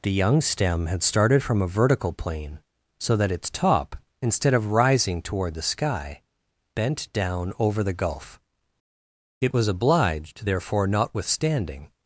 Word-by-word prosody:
The 100 - -1
young 105 +11 +3
stem 85 - 0
had 90 +1 -3
started 115 +6 +5
from 115 -7 0
a 95 - -1
vertical 110 0 +2
plane, 75 -3 -9 0.4
so 115 - +1
that 105 -2 +1
its 90 - -4
top, - - +1 0.2
instead 125 +3 +1
of 110 -4 +1
rising 115 -6 +3
toward 95 -2 -4
the 80 - -10
sky, 80 - -3 0.5
bent 130 +7 -2
down 90 -2 -3
over 110 -1 +1
the 100 -1 -2
gulf. 75 -6 -6 1.0
It 130 0 +1
was 120 -4 +1
obliged, 105 - +1
therefore, 100 +1 -1
notwithstanding 105 - -1
100 Hz, 145 wpm, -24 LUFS, 85-120 Hz, 1.0 s, started